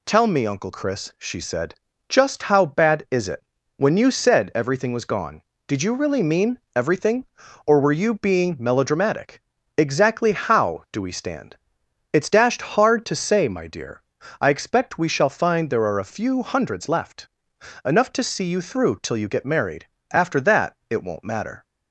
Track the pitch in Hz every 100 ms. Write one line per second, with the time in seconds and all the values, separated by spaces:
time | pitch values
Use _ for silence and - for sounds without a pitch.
0 | - 208 233 156 110 101 95 - 98 98
1 | - _ - 92 - 85 82 - _ _
2 | _ - 269 - - 196 170 - 160 156
3 | - 127 98 73 _ _ _ _ 139 180
4 | 262 - 247 190 95 - 117 131 127 120
5 | - 107 78 82 _ _ - 139 185 254
6 | 294 277 156 165 214 247 _ 123 123 185
7 | 214 247 - _ - - - 147 143 151
8 | 214 214 202 180 180 147 117 127 - 160
9 | 214 - - - _ _ _ - 151 139
10 | 214 220 226 185 - 214 104 82 _ 107
11 | 95 87 - 78 50 - _ _ _ _
12 | _ 156 - 208 240 - - - 220 233
13 | 226 156 - 208 139 87 85 85 67 -
14 | _ _ - - 135 143 - 233 254 -
15 | 160 - 143 - 175 170 156 120 107 101
16 | 95 - 240 262 226 269 220 92 - 160
17 | - - - _ _ _ - - 127 175
18 | 262 - 233 - 180 180 170 262 220 101
19 | - 117 104 123 127 156 101 76 - _
20 | _ 160 180 143 147 196 92 _ _ 113
21 | 92 82 104 110 92 - _ _ _